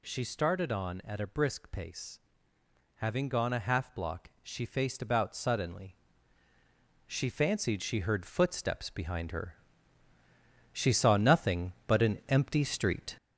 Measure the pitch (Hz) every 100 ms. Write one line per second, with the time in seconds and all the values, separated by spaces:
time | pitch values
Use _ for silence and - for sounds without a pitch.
0 | - - 120 - 156 185 160 104 92 90
1 | - 104 101 - 147 - - - 85 -
2 | - - _ _ _ _ _ _ _ _
3 | 113 117 139 120 120 123 98 127 - -
4 | 82 82 - _ - - 90 - 135 -
5 | 110 117 98 - - 117 85 95 95 -
6 | _ _ _ _ _ _ _ _ _ _
7 | _ - 127 - 151 208 - 101 - 110
8 | 90 101 - - 180 - - - - -
9 | 80 85 85 82 87 - _ _ _ _
10 | _ _ _ _ _ _ _ - 139 113
11 | 123 104 110 165 - 87 90 - - 107
12 | 113 101 - 135 - 151 139 - 98 87
13 | - - _